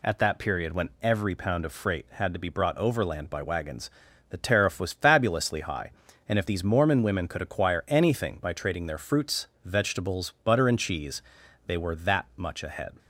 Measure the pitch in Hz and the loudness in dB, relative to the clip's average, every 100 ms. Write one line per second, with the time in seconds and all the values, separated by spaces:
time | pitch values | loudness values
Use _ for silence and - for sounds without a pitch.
0 | - 104 107 - 110 90 82 85 82 - | -2 2 0 2 -2 0 -2 -2 -4 -2
1 | 113 110 104 90 98 87 80 - 101 82 | 0 2 0 -2 -2 -2 -4 -4 -4 -4
2 | - - 95 87 90 98 90 80 110 117 | -6 -4 -4 -2 -6 0 0 2 0 0
3 | 92 76 73 73 73 82 73 60 - - | -2 -4 -6 -8 -2 -4 -4 -10 -12 -18
4 | - _ _ - - 113 98 - 92 - | -20 _ _ -10 4 6 6 2 -6 2
5 | 143 156 117 82 - 78 78 67 - - | 6 6 4 0 -2 -4 -6 -8 -10 -16
6 | - _ - 104 95 95 98 117 151 135 | -20 _ -2 -2 0 -2 2 4 4 4
7 | 107 98 90 - 90 - 92 87 - 147 | 2 0 -2 -6 -6 0 2 2 2 4
8 | 170 135 76 - 90 82 101 85 82 76 | 4 2 -4 -4 -6 -4 -4 -4 -4 -6
9 | - 143 147 - - _ - 101 98 - | -2 -2 0 -6 -6 _ -2 0 0 -4
10 | 92 92 90 _ - 117 127 117 - 85 | -4 -4 -6 _ 2 4 6 2 0 -4
11 | 71 - - - - _ - 87 85 82 | -4 -10 -14 -20 -20 _ -4 -2 -2 -2
12 | 87 98 - - 85 - 73 - - - | 0 0 -2 -8 -8 -8 -10 -8 -10 -12